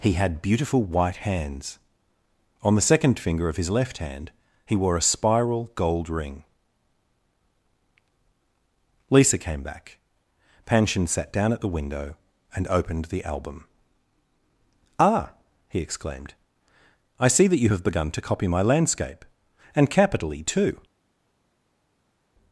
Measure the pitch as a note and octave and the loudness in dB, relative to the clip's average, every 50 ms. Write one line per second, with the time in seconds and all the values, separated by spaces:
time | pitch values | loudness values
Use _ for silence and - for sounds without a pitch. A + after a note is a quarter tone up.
0 | - A2 E2+ E2+ G2 F#2 E2 D2+ - F#2+ G#2+ A#2+ D3 - - C3 A2 F2+ E2 F2 | 2 2 2 2 0 -2 -2 -4 0 0 0 0 0 0 0 0 0 0 0 0
1 | F2+ F2+ F#2 - - G#2+ F#2+ E2+ D2+ C#2+ C#2 C#2 - - - _ _ _ _ _ | 0 0 -2 -4 -4 -4 -4 -2 -4 -6 -10 -10 -12 -14 -16 _ _ _ _ _
2 | _ _ _ _ _ _ _ _ _ _ _ _ - G#2 G#2 G#2+ - - D#3+ D#3 | _ _ _ _ _ _ _ _ _ _ _ _ 2 2 4 4 4 4 4 4
3 | - C#3 A2 - - F2 E2 E2 E2+ E2 D#2 - E2+ E2 G2+ A#2+ C3 - - - | 4 2 2 2 0 -2 -2 0 -2 -2 -2 -4 -4 -2 0 -2 -2 -2 -6 -10
4 | E2+ C#2+ C#2 C#2 D2+ - _ _ _ _ _ _ _ - A2 F#2+ F#2+ F#2 F2 E2 | -10 -10 -10 -12 -16 -18 _ _ _ _ _ _ _ -4 -2 0 2 2 0 2
5 | - - - - - G#2+ A2 A#2 A#2+ A#2+ A#2+ A#2 A#2+ A2+ _ - F#2 E2 E2+ E2+ | 0 0 0 0 0 2 2 2 0 0 -4 -6 -6 -8 _ -2 0 0 0 -2
6 | E2 D#2 D#2+ D#2+ D2+ C#2+ C#2 D2 - _ _ _ _ _ _ _ _ _ _ _ | -4 -4 -6 -6 -6 -8 -12 -16 -20 _ _ _ _ _ _ _ _ _ _ _
7 | _ _ _ _ _ _ _ _ _ _ _ _ _ _ _ _ _ _ _ _ | _ _ _ _ _ _ _ _ _ _ _ _ _ _ _ _ _ _ _ _
8 | _ _ _ _ _ _ _ _ _ _ _ _ _ _ _ _ _ _ _ _ | _ _ _ _ _ _ _ _ _ _ _ _ _ _ _ _ _ _ _ _
9 | _ _ C#3 C#3 C3+ - - F2+ - - D#2 C#2+ C2+ D2+ D2 - _ - - _ | _ _ 6 6 6 6 2 -2 -4 -6 -8 -6 -8 -12 -14 -14 _ -20 -20 _
10 | _ _ _ _ _ _ _ _ _ _ _ _ _ - A#2+ A2+ G#2+ G2 - F#2+ | _ _ _ _ _ _ _ _ _ _ _ _ _ 2 2 2 4 2 0 -2
11 | F2+ E2 - F#2+ D#2+ - - G#2 G2+ A2 A#2 - - G2+ E2+ D#2+ C#2+ C#2+ D2 C#2+ | -2 -2 -2 -4 -6 -4 -4 -2 0 0 -2 -2 -4 -4 -4 -4 -6 -6 -8 -8
12 | C#2+ C#2+ - _ _ _ _ _ _ _ - F#2 F2+ - F#2+ F2+ E2 - E2 D#2+ | -10 -10 -14 _ _ _ _ _ _ _ -6 -6 -4 0 0 0 0 0 -6 -6
13 | D#2+ - - F2+ - E2 D2 C#2 - D2 C#2+ D2+ - _ _ _ _ _ _ _ | -6 -6 -8 -8 -6 -6 -8 -8 -10 -12 -16 -16 -20 _ _ _ _ _ _ _
14 | _ _ _ _ _ _ _ _ _ _ _ _ _ _ _ _ _ _ _ - | _ _ _ _ _ _ _ _ _ _ _ _ _ _ _ _ _ _ _ 2
15 | D#3 G3 A3+ F#3 - - - _ _ _ _ _ _ _ - F#2+ D#2 - - - | 2 4 4 0 -4 -6 -14 _ _ _ _ _ _ _ -6 -6 -4 -4 -10 -10
16 | - D#2+ C#2 C2+ C#2+ D2+ - _ _ _ _ _ _ _ _ _ _ _ _ _ | -8 -10 -10 -10 -14 -18 -20 _ _ _ _ _ _ _ _ _ _ _ _ _
17 | _ _ _ _ B2 B2+ - - F#3+ G3+ F3+ C#3 A#2+ G#2 G#2+ F2+ F2+ G#2 E2+ E2+ | _ _ _ _ 2 2 6 6 6 6 4 4 4 2 2 2 0 0 0 0
18 | D#2 D#2+ - - - - G#2+ - G#2 F#2 E2+ F2+ G2 A2+ C3+ D#3+ E3 - - - | -2 -2 -4 -8 -4 -4 -4 -2 0 0 2 2 4 4 4 4 2 0 -2 -4
19 | E2 C2+ C#2 _ - - _ _ _ _ _ _ - - _ D3+ C#3+ - - F#3+ | -6 -8 -8 _ -20 -20 _ _ _ _ _ _ -20 -4 _ 2 2 4 6 4
20 | G3+ F#3+ - C3 - D#2 D2 D2 D#2+ - - F#3+ G#3 D#3 - - _ _ _ _ | 4 4 2 -4 -4 -6 -8 -6 -8 -4 -2 0 0 0 -2 -6 _ _ _ _
21 | _ _ _ _ _ _ _ _ _ _ _ _ _ _ _ _ _ _ _ _ | _ _ _ _ _ _ _ _ _ _ _ _ _ _ _ _ _ _ _ _
22 | _ _ _ _ _ _ _ _ _ _ | _ _ _ _ _ _ _ _ _ _